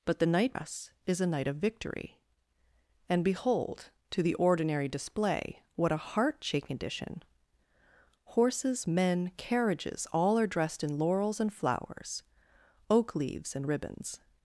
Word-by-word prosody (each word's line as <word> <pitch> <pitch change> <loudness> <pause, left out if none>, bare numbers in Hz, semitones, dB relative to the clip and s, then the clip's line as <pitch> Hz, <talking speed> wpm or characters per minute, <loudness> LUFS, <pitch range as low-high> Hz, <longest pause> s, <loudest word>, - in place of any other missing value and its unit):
But 170 - 0
the 165 - +5
night 200 +11 +3
us - - -8
is 185 -1 +1
a 185 - +3
night 145 -6 0
of 140 +1 -2
victory; 215 +7 -4 0.9
and 175 -1 +3
behold! 195 +7 0 0.2
to 185 - +1
the 170 - +3
ordinary 160 -5 +3
display, 170 +9 -2
what 170 -1 +2
a 155 - +2
heart 235 - 0
shaking - - -2
addition! - - -7 1.0
horses, 250 0 +2
men, 180 +1 +2
carriages 230 -9 0
all 190 +8 +4
are 220 - +4
dressed 160 -4 -1
in 145 -1 -1
laurels 195 +7 +1
and 215 -2 +1
flowers, 220 - -3 0.7
oak 220 -1 +5
leaves 140 -4 -4
and 135 +2 -4
ribbons. 150 -1 -4
180 Hz, 140 wpm, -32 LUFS, 160-215 Hz, 1.0 s, the